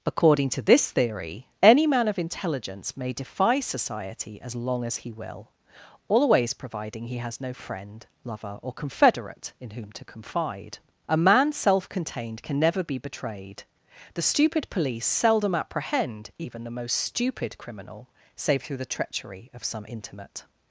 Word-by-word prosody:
According 150 -4 +4
to - - -3
this 235 +9 +7
theory, 105 -2 -2 0.2
any 240 +10 +10
man 255 -6 +3
of 210 -1 -1
intelligence 140 - -5
may 125 -1 -4
defy 190 - +1
society 110 - -5
as 125 -1 -9
long 120 0 -3
as 115 0 -2
he 120 - -11
will, 110 0 -12 0.6
always 220 - +4
providing 110 -2 -9
he 125 +1 -6
has 120 +1 -7
no 130 -1 -5
friend, 105 -1 -11 0.2
lover, 105 -4 -9
or 130 0 -7
confederate 140 -3 +2
in 125 -4 -12
whom 105 -2 -11
to - - -13
confide. 110 -1 -6 0.3
A 160 - +2
man 200 - +6
self 195 -10 +2
contained 120 - -6
can 140 -2 -3
never 165 +4 +3
be 145 -5 -5
betrayed; 110 -7 -9 0.5
the 170 - -3
stupid 310 - +3
police 130 - -2
seldom 220 -4 +3
apprehend 170 - -3
even 120 -8 -9
the 120 0 -9
most 120 0 -2
stupid 250 +1 -2
criminal, - - -13 0.3
save 140 -4 0
through 135 +2 -6
the 130 -1 -8
treachery 100 +7 -6
of 120 - -16
some 110 -2 -4
intimate. 105 -3 -12
125 Hz, 155 wpm, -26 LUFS, 115-180 Hz, 0.6 s, any